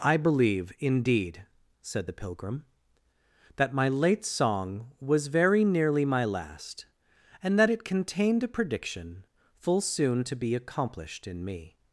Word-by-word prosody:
"I 150 +2 +5
believe, 115 - +2
indeed," 120 - 0 0.4
said - - -5
the - - -9
pilgrim, 100 +9 -9 0.9
"that 140 0 +1
my 135 0 +3
late 170 +11 +2
song 105 - -2
was 145 +2 +1
very 180 +8 +5
nearly 155 -7 +3
my 130 -3 +1
last, 85 -8 -7 0.6
and 195 +2 +1
that 220 +1 +7
it 230 0 -1
contained 205 +5 0
a - - -2
prediction 95 - -5 0.3
full 180 +2 +1
soon 140 -10 +1
to 135 +3 -6
be 120 -1 -2
accomplished 120 - -6
in 90 -2 -9
me. 90 -4 -11
135 Hz, 140 wpm, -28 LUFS, -, 0.9 s, that